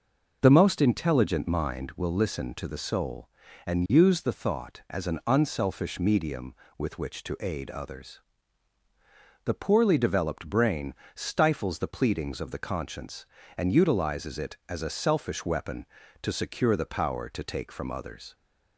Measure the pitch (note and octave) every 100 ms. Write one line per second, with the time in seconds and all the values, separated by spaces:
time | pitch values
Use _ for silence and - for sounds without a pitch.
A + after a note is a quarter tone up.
0 | _ _ _ _ C3 C#3+ G3 - C3+ -
1 | E3+ D3 G#2+ E2 - E2+ D2 B1+ C2+ -
2 | F2 F2+ G#2+ - B1+ - D#2 D2 - G#2
3 | C#2+ A#1+ - _ - - - F2 F2+ C3+
4 | F#3+ F3+ B2+ - G2+ C#2+ C2 - _ -
5 | F2+ D#2+ - C3+ D3+ - G2 - E2+ -
6 | F2+ G#2 D#2 B1+ B1+ - - - D2+ -
7 | C#2+ - - - G2 D2+ C2+ C#2 C#2 C2+
8 | C2+ - _ _ _ _ _ _ _ _
9 | _ _ - _ - - - G#3+ A3+ D3+
10 | A2 F#2 D#2 - D#2 G#2 A#2 D#2 C#2+ -
11 | - - - - D#3 D3+ G2 E2 F#2 -
12 | B2+ F#2 C#2+ C#2 D2 D2 - F2+ D2 -
13 | - - - - - - F2+ A#2+ F3+ G#2+
14 | D#2 D2 D#2 C2+ C#2+ - - E2+ D#2 -
15 | - D3+ - E2 E2+ D#2 - C2 - -
16 | - _ - - F2 - A#2+ G2 D#2+ -
17 | D#2 B1 A#1+ - - C#2+ - - C2 B1+
18 | A1+ A1 - _ _ _ _